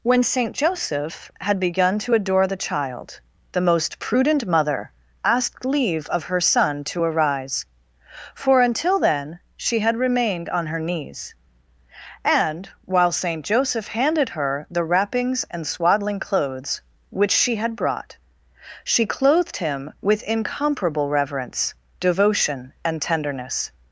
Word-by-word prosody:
When 250 +1 +4
saint 245 -1 0
Joseph 170 - -2
had 205 -1 0
begun 185 +2 +2
to 235 +2 +1
adore 190 -3 +3
the 195 -1 -4
Child, 135 -4 -5 0.3
the 180 0 0
most 170 -1 +2
prudent 265 -1 +2
Mother 155 -4 0 0.3
asked 245 +1 +1
leave 240 - 0
of 175 - -2
her 180 +5 -1
Son 145 -4 +3
to 170 +3 -2
arise 145 -5 0 0.7
(for 265 -2 +4
until 330 +11 +2
then 150 +3 0 0.2
She 230 -2 0
had 225 +1 +1
remained 240 -8 0
on 170 -2 -1
her 165 +1 -3
knees) 160 -2 -6 0.9
and, 160 +5 +1 0.2
while 180 -1 +3
saint 165 -3 -2
Joseph 230 - +1
handed 280 +3 +1
Her 140 -2 -3
the 175 -1 -1
wrappings 245 +9 +1
and 165 -2 -7
swaddling 200 +5 +1
clothes, 135 -9 -2 0.3
which 205 +1 +1
She 240 -2 +4
had 225 +1 -2
brought, - - -4 0.7
She 230 -3 +3
clothed 315 +6 +2
Him 145 -5 -4
with 210 +1 +2
incomparable 215 - -1
reverence, 140 -3 -1 0.3
devotion 180 -8 +2
and 160 -2 -2
tenderness. 145 -6 -2
180 Hz, 135 wpm, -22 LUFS, 155-235 Hz, 0.9 s, When